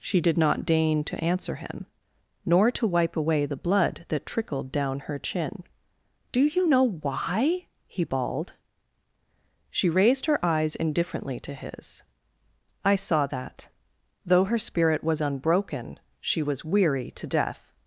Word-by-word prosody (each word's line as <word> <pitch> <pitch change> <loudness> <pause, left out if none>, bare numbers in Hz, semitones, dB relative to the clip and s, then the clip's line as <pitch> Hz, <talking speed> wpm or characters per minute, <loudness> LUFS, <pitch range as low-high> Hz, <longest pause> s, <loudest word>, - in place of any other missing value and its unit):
She 185 - +1
did 170 -1 +2
not 160 0 +2
deign 160 -2 +2
to - - -5
answer 175 +3 0
him - - -9 0.6
nor 190 +6 +5
to 240 -2 0
wipe 170 -3 +1
away 155 -2 +1
the 145 0 -4
blood 175 +2 0
that 150 -1 -2
trickled 140 - -4
down 140 -1 -2
her 145 0 -6
chin. 180 +4 -4 0.7
"Do 250 - +3
you 335 +5 +3
know 260 -4 +5
why?" 220 - -1 0.2
he - - -2
bawled. - - -3 1.2
She 180 - +2
raised 220 +10 +4
her 300 - +1
eyes 155 -2 +1
indifferently 160 -5 -2
to 140 - -8
his. 135 - -9 0.8
I 200 +1 +5
saw 160 -7 +2
that, 130 -2 -8 0.6
though 180 +1 +5
her 230 +4 +1
spirit 165 -9 +1
was 160 -1 0
unbroken, 145 - -1 0.2
she 160 - 0
was 145 -1 -2
weary 155 -7 +1
to - - -8
death. - - -2
165 Hz, 150 wpm, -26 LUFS, 150-195 Hz, 1.2 s, nor